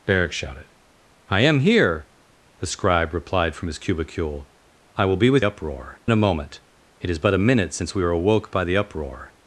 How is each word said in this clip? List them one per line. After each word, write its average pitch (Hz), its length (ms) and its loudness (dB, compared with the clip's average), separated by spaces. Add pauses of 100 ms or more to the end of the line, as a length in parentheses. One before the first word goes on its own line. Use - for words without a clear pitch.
Beric 90 260 2
shouted. - 340 -10 (640)
"I 98 120 2
am 147 180 4
here," 131 480 2 (500)
the - 80 -8
scribe 85 480 0
replied 85 400 -2
from - 140 -8
his 80 100 -8
cubicule, 80 720 -6 (460)
"I 107 80 0
will 95 140 2
be 120 120 4
with 135 160 4
uproar 69 600 -6
in 117 60 0
a 107 120 4
moment; 80 380 -2 (400)
it 90 80 -6
is 82 100 -2
but 101 140 4
a 92 100 2
minute 107 300 2
since 90 200 -6
we 98 80 -2
were 87 100 0
awoke 101 380 0
by 92 140 -2
the 90 140 0
uproar." 69 560 -6 (120)